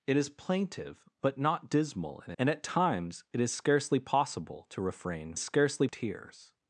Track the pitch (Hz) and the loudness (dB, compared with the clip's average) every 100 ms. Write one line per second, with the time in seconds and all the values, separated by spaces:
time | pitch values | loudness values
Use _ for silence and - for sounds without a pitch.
0 | - 139 139 - - 185 196 - - 147 | 2 2 0 -6 -2 0 0 -6 -12 -12
1 | _ _ 135 135 147 165 - 151 151 95 | _ _ 0 2 0 0 2 2 2 -4
2 | 78 65 - 85 131 151 - 170 180 98 | -6 -8 -12 0 0 0 -2 2 2 2
3 | 85 - _ 120 120 - - 143 - 135 | -4 -10 _ -2 0 0 4 4 4 -2
4 | - 135 139 - 78 71 - - 95 - | 2 2 2 -4 -10 -12 -10 -4 -4 -4
5 | 87 82 80 82 - 147 143 - 135 - | -6 -6 -6 -8 0 2 2 2 -2 0
6 | 113 - - - - _ | -6 -6 -14 -20 -20 _